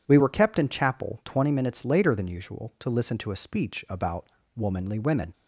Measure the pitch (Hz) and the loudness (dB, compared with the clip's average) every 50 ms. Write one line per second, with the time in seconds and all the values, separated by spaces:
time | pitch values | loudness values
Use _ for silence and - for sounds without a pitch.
0 | _ - 139 143 139 131 - - 214 220 - - 143 131 - - 143 131 - - | _ 8 8 8 8 4 4 2 2 4 4 0 0 0 0 0 0 0 0 -2
1 | - - 117 - _ - - 135 139 147 143 135 131 123 120 - - 123 143 185 | -8 -10 -10 -12 _ -2 0 0 2 2 2 0 0 -2 -4 -4 -2 0 2 2
2 | 208 165 120 98 95 87 87 87 90 - - - 110 110 _ _ - 127 117 117 | 4 2 0 0 -2 -6 -6 -10 -10 -12 -12 -12 -12 -14 _ _ -6 -2 0 0
3 | 117 - 120 107 - 110 98 - - - - 214 156 98 - - - - 98 90 | 0 0 -4 -4 -4 -6 -6 -6 -8 -4 -4 -4 -4 -4 -6 -10 -8 -8 -6 -4
4 | 98 90 85 87 - _ _ _ _ _ _ 117 107 101 92 92 92 98 104 107 | -4 -4 -4 -6 -10 _ _ _ _ _ _ -4 -2 -2 -2 -2 -4 -4 -6 -2
5 | 110 151 156 127 - 87 - _ _ | -2 -2 -2 -2 -4 -6 -12 _ _